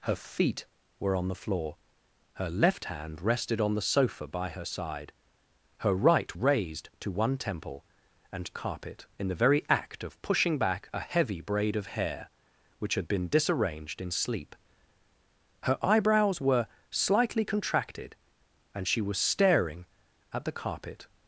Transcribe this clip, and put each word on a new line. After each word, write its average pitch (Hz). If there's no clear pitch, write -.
Her 104
feet -
were 98
on 90
the 92
floor, 85
her 92
left 113
hand 78
rested 113
on 107
the 104
sofa 123
by 90
her 85
side, 76
her 101
right 117
raised 95
to 104
one 113
temple 78
and 92
carpet -
in 98
the 90
very 135
act -
of -
pushing 170
back 95
a 101
heavy 110
braid 104
of 101
hair 82
which -
had 87
been 90
disarranged 92
in 90
sleep. -
Her 131
eyebrows 214
were 131
slightly 220
contracted, -
and 95
she -
was 101
staring 92
at 120
the 156
carpet. -